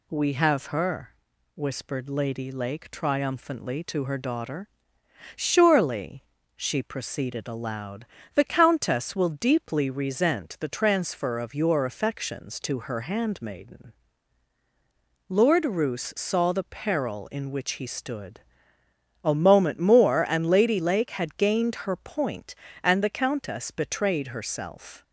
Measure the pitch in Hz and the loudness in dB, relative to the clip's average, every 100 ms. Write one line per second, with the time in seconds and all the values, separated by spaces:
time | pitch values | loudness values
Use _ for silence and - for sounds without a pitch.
0 | _ 151 147 131 160 139 - 147 185 143 | _ -2 -2 2 2 2 -2 -2 -2 -4
1 | - _ _ _ _ - 143 - - 131 | -10 _ _ _ _ -4 -4 -4 -6 -8
2 | 135 139 139 131 131 131 123 151 - - | -4 -2 -2 -2 -6 -4 -4 -6 -10 -4
3 | 151 135 139 131 - 123 107 139 170 156 | -2 0 -2 -4 -8 -8 -6 -6 -4 -4
4 | 135 135 127 120 117 156 208 _ _ _ | -4 -4 -4 -6 -6 -10 -12 _ _ _
5 | _ _ - - - - 339 294 147 113 | _ _ -20 -6 2 6 8 8 4 -2
6 | 82 135 _ _ _ - - 143 - 135 | -6 -12 _ _ _ -10 -4 -2 -2 -8
7 | - - 131 117 113 113 113 107 101 101 | -6 -4 -4 -4 -8 -6 -6 -6 -8 -12
8 | - - - - 285 - 330 330 - 127 | -16 -20 0 2 2 6 6 6 2 0
9 | - 196 175 151 240 311 - 156 135 131 | -2 0 0 2 2 2 2 0 0 -2
10 | 135 131 175 117 87 - 143 - 214 196 | -4 0 0 0 -6 -8 -8 0 2 2
11 | 175 - 131 117 120 143 165 156 127 - | -2 -4 -2 -2 -4 0 2 2 0 0
12 | 214 - - - - - - 131 110 117 | -2 -2 -8 -8 -10 -10 -4 -4 -4 -6
13 | 127 214 226 202 113 92 107 - 117 _ | -4 -4 -2 -4 -8 -10 -14 -18 -20 _
14 | _ _ _ _ _ _ _ _ _ _ | _ _ _ _ _ _ _ _ _ _
15 | _ _ _ 185 247 339 269 180 143 123 | _ _ _ 4 6 6 2 0 0 -2
16 | - - - 185 175 180 - - 214 170 | -8 -10 -2 2 2 0 -6 -6 -2 0
17 | 123 104 - 143 139 135 - - 127 - | -2 -6 -8 -6 -4 -4 -6 -8 -8 -8
18 | - 110 95 - _ _ _ _ _ _ | -8 -8 -8 -14 _ _ _ _ _ _
19 | _ _ 160 151 180 202 170 - 180 247 | _ _ 0 4 8 8 6 0 6 6
20 | 170 139 156 160 165 185 226 208 165 196 | 8 4 2 0 4 4 4 2 0 0
21 | 240 - 160 - 202 220 233 - - 180 | -2 -4 -6 0 2 2 0 -2 -6 -6
22 | - - 254 95 - - - - 175 190 | -6 -4 -4 -4 -14 -20 -20 -2 2 2
23 | 202 - 262 294 - 113 - - 151 - | 0 0 -2 -2 -6 -8 -8 -6 -6 -2
24 | 202 165 135 120 - - 90 - - - | 0 0 -4 -8 -8 -8 -8 -12 -18 -20
25 | _ | _